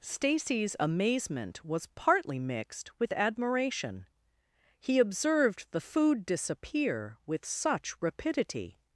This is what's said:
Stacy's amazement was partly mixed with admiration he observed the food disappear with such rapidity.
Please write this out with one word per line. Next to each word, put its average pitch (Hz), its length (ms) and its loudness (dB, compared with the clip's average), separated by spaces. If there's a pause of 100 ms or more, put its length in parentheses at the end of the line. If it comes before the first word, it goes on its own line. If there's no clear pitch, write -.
Stacy's 277 760 0
amazement 160 840 0
was 160 240 -4
partly 320 520 2
mixed 127 600 -6
with 233 140 0
admiration 226 960 0 (720)
he 262 160 2
observed 254 720 2
the 170 100 -2
food 302 460 2
disappear 156 1000 -2
with 156 180 -4
such - 560 -2
rapidity. 165 760 -4 (160)